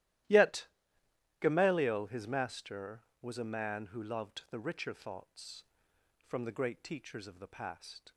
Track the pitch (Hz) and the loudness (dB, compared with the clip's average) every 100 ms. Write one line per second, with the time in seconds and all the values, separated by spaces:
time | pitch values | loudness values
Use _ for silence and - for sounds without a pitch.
0 | _ _ _ 208 185 - - _ _ _ | _ _ _ 8 8 4 -12 _ _ _
1 | _ _ _ _ 156 156 190 180 131 104 | _ _ _ _ 4 6 6 6 2 2
2 | 104 120 104 135 123 - - 101 98 110 | -2 -6 -2 -2 -2 -6 -10 -8 -8 -12
3 | _ _ 120 120 110 110 107 104 104 117 | _ _ -10 -6 -6 -4 -4 -4 -6 -10
4 | 107 113 101 - - 117 127 170 - 104 | -6 -6 -6 -12 -12 -8 -8 -6 -10 -10
5 | - 95 - - - - _ _ _ _ | -10 -12 -14 -20 -16 -16 _ _ _ _
6 | _ _ _ 131 117 104 127 - - 147 | _ _ _ -6 -4 -2 -2 -4 -10 -10
7 | - 117 101 87 95 - 101 85 - - | -10 -12 -12 -14 -16 -8 -8 -8 -16 -20
8 | - | -20